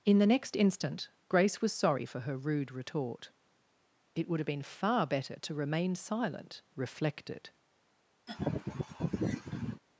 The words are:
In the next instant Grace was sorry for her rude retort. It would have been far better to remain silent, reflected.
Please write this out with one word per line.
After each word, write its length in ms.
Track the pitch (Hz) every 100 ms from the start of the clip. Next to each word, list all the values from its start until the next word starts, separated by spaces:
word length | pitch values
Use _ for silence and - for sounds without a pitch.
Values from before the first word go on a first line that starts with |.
In 120 | - 202
the 100 | 208
next 280 | 262 -
instant 540 | - 202 - 143 151 - _ _
Grace 320 | 180 202 -
was 100 | 220
sorry 340 | - 180 131
for 160 | 123 123
her 140 | 120
rude 360 | 135 143 147 135
retort. 580 | 131 - 156 127 113 - _ _ _ _ _ _ _ _
It 120 | 170 170
would 120 | 160
have 80 | 151
been 160 | 147
far 440 | 139 - 202 240 151
better 280 | 139 - -
to 120 | -
remain 420 | 151 147 160 185
silent, 680 | 180 - 214 220 - - - _
reflected. 760 | - - - 156 - - - - _ _ _ _ _ _ _ - - - - - - - - - - - - - - - - _